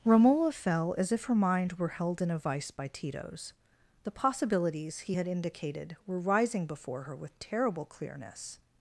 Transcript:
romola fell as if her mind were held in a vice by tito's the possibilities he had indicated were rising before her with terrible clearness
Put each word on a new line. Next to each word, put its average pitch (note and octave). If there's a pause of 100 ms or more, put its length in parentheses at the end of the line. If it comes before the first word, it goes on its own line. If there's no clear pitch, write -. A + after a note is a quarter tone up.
romola C4
fell E3
as F#3
if A3+
her B3
mind F#3
were E3+
held F3
in F3
a E3
vice C#3+
by C#3
tito's - (520)
the G#3+
possibilities F3
he F#3+
had F3+
indicated E3
were F#3
rising G3
before C3+
her C3+
with D3+
terrible G#3
clearness - (220)